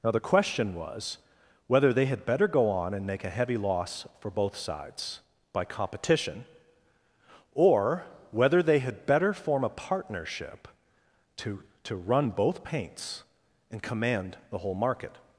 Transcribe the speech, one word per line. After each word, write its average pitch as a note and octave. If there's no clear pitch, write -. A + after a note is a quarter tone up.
Now, A2+
the A2
question A#2+
was E2
whether C3+
they C3
had C3
better D#3
go C3+
on F#2
and G2
make G2
a F#2+
heavy A#2+
loss F#2+
for G#2
both G2
sides -
by F#2
competition, G#2+
or C#3+
whether C#3
they D3+
had B2+
better E3+
form C#3
a A2
partnership -
to G2+
to -
run A#2
both A#2
paints -
and G#2+
command A2
the G2+
whole F#2
market. A#2